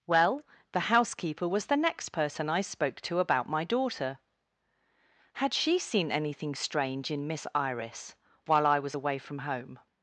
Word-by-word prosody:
Well, 170 - +5 0.3
the - - +1
housekeeper 180 -8 +2
was 200 +4 -1
the 285 - +4
next 330 +2 0
person 155 -1 -2
I 170 +4 +2
spoke 150 -7 -3
to 175 +1 -2
about 130 -9 +2
my 155 +1 0
daughter. 175 - -1 1.2
Had 275 +1 0
she 340 +3 +4
seen 200 - 0
anything 150 0 -2
strange 135 -1 -2
in 145 -1 -3
Miss 155 -1 -5
Iris, 125 -5 -3 0.3
while 150 -1 +5
I 145 0 +6
was 140 +1 -6
away 145 -1 -2
from 140 +2 -10
home? 130 -2 -6
150 Hz, 160 wpm, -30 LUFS, 140-180 Hz, 1.2 s, I